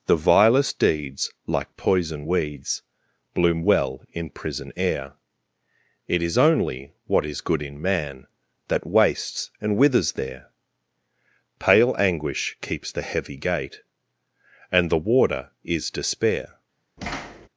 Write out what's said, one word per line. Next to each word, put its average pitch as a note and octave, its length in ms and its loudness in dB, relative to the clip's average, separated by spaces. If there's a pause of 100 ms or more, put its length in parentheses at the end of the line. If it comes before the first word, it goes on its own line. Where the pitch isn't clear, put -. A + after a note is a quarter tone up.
The F2 80 6
vilest G2+ 640 4
deeds D2+ 520 0 (140)
like D2 320 -4
poison D#2+ 500 0
weeds, D2+ 580 -4 (500)
Bloom E2+ 300 2
well D2+ 380 2 (100)
in E2 180 -6
prison C#2 460 -8
air; D2+ 380 -4 (960)
It F2 140 0
is E2+ 160 -2
only F2+ 560 0 (120)
what F#2 200 0
is D2+ 160 -6
good D#2+ 200 0
in C#2+ 200 -8
Man D#2 440 -4 (440)
That - 180 -2
wastes F#2 720 0
and G#2+ 160 0
withers B2 380 2
there: C2 400 -8 (1040)
Pale A2+ 400 4
Anguish D#2 600 -2
keeps - 320 -6
the D#2+ 80 -4
heavy D2 340 -6
gate, C#2+ 460 -4 (920)
And F2+ 180 4
the E2 80 4
Warder F2+ 540 0 (140)
is E2 260 -2
Despair. - 680 -4 (960)